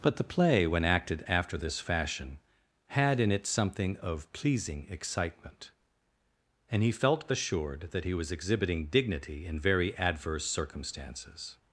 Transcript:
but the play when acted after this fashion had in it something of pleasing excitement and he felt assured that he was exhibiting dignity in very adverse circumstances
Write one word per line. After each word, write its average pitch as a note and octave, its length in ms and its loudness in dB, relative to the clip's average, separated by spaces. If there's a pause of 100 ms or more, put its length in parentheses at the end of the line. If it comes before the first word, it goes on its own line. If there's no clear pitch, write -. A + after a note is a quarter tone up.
but - 160 4
the - 60 0
play C#3 440 6
when E2 160 4
acted F2 440 2
after F2 300 0
this D2+ 220 -4
fashion D#2 600 -4 (480)
had C#3 340 2
in G#2 100 4
it G2 140 0
something G2 520 0
of E2 360 -6
pleasing F2+ 560 -2
excitement - 800 -6 (1000)
and G#2+ 100 2
he A2+ 100 4
felt D3 400 0
assured D#2 600 -4
that F2 140 -4
he F#2 100 -2
was E2 160 -2
exhibiting F2+ 560 0
dignity D#2+ 580 -2
in D#2+ 140 -6
very F#2 400 2
adverse D#2+ 480 -2
circumstances - 1120 -8 (140)